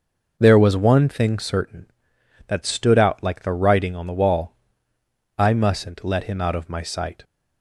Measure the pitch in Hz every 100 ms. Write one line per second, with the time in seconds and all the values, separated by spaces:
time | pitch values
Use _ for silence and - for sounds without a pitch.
0 | _ _ _ _ 113 107 104 95 107 135
1 | 143 - 110 110 - 98 - 85 92 _
2 | _ _ _ _ - 98 - - 120 113
3 | 92 - 95 90 95 87 98 101 90 90
4 | 87 90 98 85 87 _ _ _ _ _
5 | _ _ _ - 104 113 104 92 90 87
6 | 92 92 - 95 90 85 85 85 87 -
7 | 80 - _ _ _ _